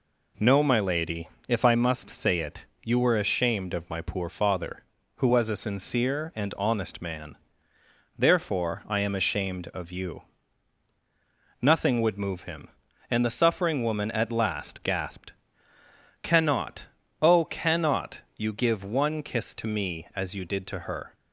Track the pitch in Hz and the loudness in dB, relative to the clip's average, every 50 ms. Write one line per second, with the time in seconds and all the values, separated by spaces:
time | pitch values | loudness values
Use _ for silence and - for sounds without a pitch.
0 | _ _ _ _ _ _ _ - 104 117 135 143 151 143 127 110 101 95 87 85 | _ _ _ _ _ _ _ 2 4 6 6 6 6 4 2 2 2 2 0 0
1 | 82 82 82 82 82 - - _ _ - 120 - - 120 117 117 120 123 127 - | 0 -2 -4 -8 -8 -12 -16 _ _ -2 0 4 6 6 6 6 2 2 0 -2
2 | - - - - - 107 90 85 78 73 - - - _ _ _ - 113 120 123 | -6 -10 -10 -2 0 0 0 0 -2 -6 -8 -14 -20 _ _ _ -2 0 2 2
3 | 123 123 117 107 101 - - - 123 123 117 101 95 90 95 87 85 _ 85 82 | 4 2 2 2 2 0 0 0 0 0 0 -2 -2 -4 -4 -6 -4 _ -6 -6
4 | 80 - - 92 87 82 - - 104 101 98 87 87 - - - _ _ _ _ | -6 -4 -4 -4 -4 -4 -2 0 2 2 2 0 -2 -6 -8 -12 _ _ _ _
5 | _ _ _ - 135 123 120 123 113 110 107 98 - 110 101 98 - - - 120 | _ _ _ 0 2 4 4 4 2 2 -2 -2 -2 -4 -4 -4 -4 -2 0 0
6 | 120 131 139 147 156 160 _ 113 104 101 - - 101 110 113 104 95 - - - | 0 0 -2 -4 -6 -8 _ -4 -4 -4 -2 -2 0 0 0 0 -2 -6 -8 -8
7 | - 85 80 78 78 76 76 _ _ _ _ _ _ _ _ _ _ _ _ _ | -8 -8 -8 -8 -10 -14 -16 _ _ _ _ _ _ _ _ _ _ _ _ _
8 | _ _ _ - 120 147 180 165 - - 101 90 87 85 85 92 - - 104 101 | _ _ _ 2 4 4 4 4 2 -2 -2 0 0 0 -2 -4 -4 -2 0 0
9 | 101 101 98 98 - - - 104 98 95 92 90 90 - - 92 87 85 90 90 | 0 0 0 0 -2 0 0 -2 -2 -2 -4 -6 -8 -8 -8 -8 -8 -6 -6 -6
10 | 92 90 78 82 - _ _ _ _ _ _ _ _ _ _ _ _ _ _ _ | -6 -6 -6 -10 -14 _ _ _ _ _ _ _ _ _ _ _ _ _ _ _
11 | _ _ _ _ _ _ _ _ _ _ _ _ - 135 160 - - 147 123 120 | _ _ _ _ _ _ _ _ _ _ _ _ 4 4 4 4 2 0 2 2
12 | 113 110 98 98 98 98 95 87 - - 80 73 - - _ _ _ _ _ _ | 2 0 0 0 -4 -4 -4 -6 -8 -10 -12 -12 -14 -18 _ _ _ _ _ _
13 | _ _ 123 120 120 117 - - 170 165 - - 180 165 156 135 117 113 107 104 | _ _ 0 0 2 0 2 4 4 4 4 2 -2 -2 0 0 0 0 0 0
14 | 104 110 - 110 113 113 117 113 110 95 80 73 - - - - _ - 95 85 | -2 -2 0 -2 -2 0 0 0 0 0 -2 -4 -10 -10 -16 -6 _ -2 -2 -2
15 | 78 - - - - - - _ _ _ _ _ _ _ _ _ - - - - | -4 -6 -10 -16 -20 -20 -20 _ _ _ _ _ _ _ _ _ -20 -20 -20 -20
16 | - _ _ _ - - 170 165 160 156 135 104 78 - - - - - _ _ | -20 _ _ _ -2 2 2 4 4 2 0 0 -2 -4 -10 -16 -18 -18 _ _
17 | _ _ _ _ - 165 175 175 160 - - - - 165 160 170 170 156 131 92 | _ _ _ _ 6 6 6 6 4 0 -6 -2 0 0 2 2 2 2 2 0
18 | - - - - _ _ _ - 107 110 104 101 120 117 113 98 95 98 110 131 | -2 -6 -14 -18 _ _ _ -2 -2 -2 0 2 2 2 2 0 -2 -4 0 0
19 | 143 151 156 156 143 - - 120 - - - - - 113 107 107 101 92 85 82 | 0 0 -2 -4 -6 -2 -4 -2 -2 -2 -8 -6 -4 -2 -2 -2 -2 -2 -4 -8
20 | - - _ 98 95 90 92 95 92 85 98 98 95 - - 90 - - 87 76 | -10 -8 _ -4 -4 -4 -4 -8 -6 -4 -4 -4 -4 -6 -8 -8 -6 -6 -6 -6
21 | - - _ _ _ _ | -8 -12 _ _ _ _